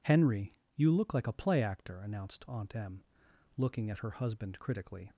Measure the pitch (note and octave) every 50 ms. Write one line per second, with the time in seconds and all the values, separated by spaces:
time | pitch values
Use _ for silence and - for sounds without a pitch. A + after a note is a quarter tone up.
0 | _ - D3+ E3 E3 C3+ A2 G2 G2 - - _ _ _ _ - D3 D#3 E3 F#3+
1 | A3 - - B2+ - A#2 A2 - - G3 F#3 C#3+ A2+ G2+ F#2+ - _ - F#2 F2+
2 | G2+ G#2 G#2 G2+ F#2+ G2 - - - - B2 A2+ G#2 G2 - A#2 G#2 F#2+ F#2+ F#2
3 | - _ _ _ _ _ _ _ _ _ _ - C3 B2+ - A#2+ A2 G#2+ G#2+ -
4 | - A2 - - B2+ A#2+ A2 - A2 F#2+ F2+ - - - A#2+ G2+ F2+ - F#2+ F#2
5 | F#2 G#2+ -